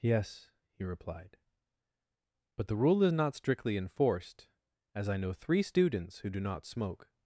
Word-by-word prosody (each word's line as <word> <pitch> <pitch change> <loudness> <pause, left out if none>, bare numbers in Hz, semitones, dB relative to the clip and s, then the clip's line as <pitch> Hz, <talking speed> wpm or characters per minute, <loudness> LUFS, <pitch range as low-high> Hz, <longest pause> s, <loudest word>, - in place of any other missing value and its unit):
"Yes," 115 -4 0 0.2
he - - -10
replied; 90 0 -9 1.2
"but - - -4
the 110 - -1
rule 165 - +6
is 180 -3 +6
not 155 -3 +2
strictly 120 -5 -1
enforced, 95 -4 -1 0.5
as 100 0 -4
I 100 -1 0
know 95 -1 -3
three 165 - +2
students 170 - +1
who 100 - -5
do 100 - -4
not 95 -1 -5
smoke." 105 -7 -7
105 Hz, 155 wpm, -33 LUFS, 95-140 Hz, 1.2 s, rule